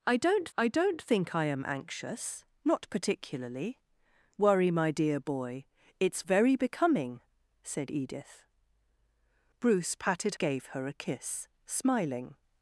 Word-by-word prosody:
'I 240 +1 +6
don't 355 - +3
I 230 +1 +5
don't 340 +5 +2
think 190 -9 +1
I 160 -2 +2
am 140 -2 -2
anxious; 145 - -6 0.2
not 315 -1 +2
particularly. 160 - -4 0.6
Worry, 195 -3 +6
my 160 -2 +3
dear 150 -1 +1
boy; 130 -2 -5 0.4
it's 185 -3 +2
very 215 +8 +6
becoming,' 255 - +1 0.4
said 140 -4 -5
Edith. 135 -3 -7 1.1
Bruce 205 -9 +3
patted 195 +1 0
gave 135 -3 -1
her 135 -1 -6
a 140 - -6
kiss, - - -5 0.2
smiling. 150 - 0
175 Hz, 125 wpm, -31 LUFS, -, 1.1 s, I